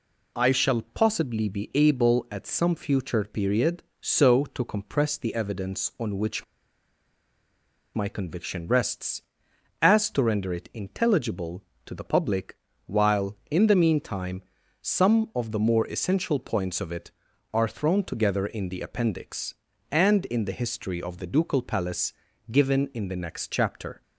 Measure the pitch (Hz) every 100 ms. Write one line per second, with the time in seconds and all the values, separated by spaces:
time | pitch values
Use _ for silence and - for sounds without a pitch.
0 | _ _ _ 120 123 131 - 120 - -
1 | 220 - 135 113 107 101 - 143 151 131
2 | 120 120 - 101 - - 175 170 - 135
3 | - 110 101 - 98 107 151 175 _ _
4 | - - 139 123 147 - - 104 - -
5 | 147 - 117 117 101 95 95 95 - -
6 | 113 98 107 - - _ _ _ _ _
7 | _ _ _ _ _ _ _ _ _ 110
8 | 101 - 92 90 - 90 85 123 110 -
9 | - - _ _ _ _ _ _ 165 208
10 | - - 117 104 92 87 - 117 98 -
11 | 233 185 113 90 85 92 _ _ - 87
12 | - 170 143 95 - - _ _ - 104
13 | 104 104 98 - _ 160 214 196 165 156
14 | - 98 92 92 _ _ _ _ - -
15 | 190 226 220 123 113 107 110 113 107 -
16 | - 190 - 147 - 104 92 - 85 85
17 | - _ _ _ _ 110 113 - 151 196
18 | 190 117 104 95 98 113 92 92 80 -
19 | 117 87 - - - - _ _ _ 151
20 | 196 208 165 120 98 92 123 - - 87
21 | 87 87 87 135 165 139 - 101 90 -
22 | - _ _ _ - 120 135 135 139 120
23 | 98 90 85 - - - 107 - 80 -
24 | _